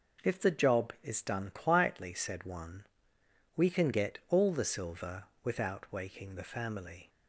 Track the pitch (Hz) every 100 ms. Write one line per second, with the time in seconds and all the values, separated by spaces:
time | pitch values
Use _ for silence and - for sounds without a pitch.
0 | _ _ 190 185 190 156 139 120 117 -
1 | - 110 - 98 98 - - 170 180 -
2 | 90 92 - 90 95 87 82 95 - _
3 | _ _ _ _ _ - 175 180 160 107
4 | 101 - _ 180 202 156 107 - 87 85
5 | 90 92 - _ 123 - 101 98 - 98
6 | 95 - 98 92 87 123 117 104 87 87
7 | - _